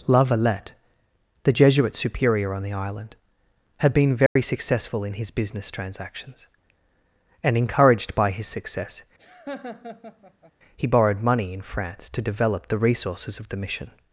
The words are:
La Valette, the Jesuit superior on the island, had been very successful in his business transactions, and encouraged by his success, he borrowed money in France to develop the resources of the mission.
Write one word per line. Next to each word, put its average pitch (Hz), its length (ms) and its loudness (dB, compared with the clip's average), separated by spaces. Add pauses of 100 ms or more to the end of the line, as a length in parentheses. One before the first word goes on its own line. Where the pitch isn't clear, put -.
La 127 160 6
Valette, 113 480 0 (720)
the 135 100 4
Jesuit 139 420 6
superior 107 600 0
on 98 80 -6
the 101 100 -8
island, 101 420 -8 (640)
had 143 160 2
been 139 220 4
very 131 260 4
successful 117 640 -2
in 101 100 -6
his 107 160 -8
business 104 400 -6
transactions, - 760 -12 (960)
and 120 140 2
encouraged 123 580 4
by 104 140 2
his 104 180 -4
success, - 560 -6 (1700)
he - 140 -4
borrowed 107 340 4
money 117 300 0
in 95 100 -10
France - 460 -8
to - 140 -6
develop 104 460 -2
the 107 100 -2
resources 110 600 -2
of 110 100 -16
the 98 80 -6
mission. - 340 -8 (220)